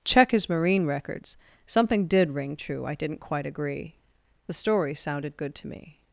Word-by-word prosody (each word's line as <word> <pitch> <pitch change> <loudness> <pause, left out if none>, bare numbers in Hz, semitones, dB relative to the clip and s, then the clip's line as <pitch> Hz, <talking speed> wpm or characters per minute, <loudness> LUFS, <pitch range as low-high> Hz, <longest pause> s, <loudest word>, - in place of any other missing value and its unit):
Check 255 -1 +7
his 220 -6 +3
Marine 175 +2 +3
records; 140 -1 -5 0.3
something 225 -4 +3
did 185 -3 +5
ring 140 +1 -5
true. 145 -2 -7
I 150 - -4
didn't 155 +1 -5
quite 145 -2 -4
agree; 150 +2 -6 0.5
the 180 - -6
story 175 -5 +1
sounded 145 -1 -5
good 145 -2 -6
to - - -8
me. 150 -3 -15
155 Hz, 175 wpm, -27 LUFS, 145-190 Hz, 0.5 s, Check